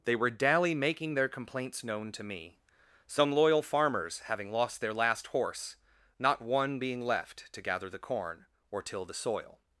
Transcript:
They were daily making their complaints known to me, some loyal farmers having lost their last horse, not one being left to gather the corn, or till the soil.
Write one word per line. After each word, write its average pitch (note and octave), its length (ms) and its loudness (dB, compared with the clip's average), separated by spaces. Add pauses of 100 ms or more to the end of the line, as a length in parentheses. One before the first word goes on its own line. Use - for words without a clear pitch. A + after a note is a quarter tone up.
They A#2+ 120 2
were A#2+ 140 2
daily D#3 460 4
making D#3 380 -2
their C3+ 160 2
complaints B2+ 540 -8
known G#2+ 280 -4
to G#2+ 120 -10
me, F2+ 360 -12 (480)
some D3 240 4
loyal D3+ 300 6
farmers C3 600 2
having G2+ 300 -4
lost A#2 300 0
their A2 120 -2
last A2+ 340 2
horse, - 500 -4 (420)
not C3+ 220 2
one C3+ 380 0
being B2+ 220 -4
left A#2+ 520 -2
to - 80 -12
gather F#2 280 -4
the F#2 100 -10
corn, F2+ 460 -6 (240)
or G2+ 120 -6
till F#2+ 240 -8
the F2+ 80 -14
soil. - 480 -4 (200)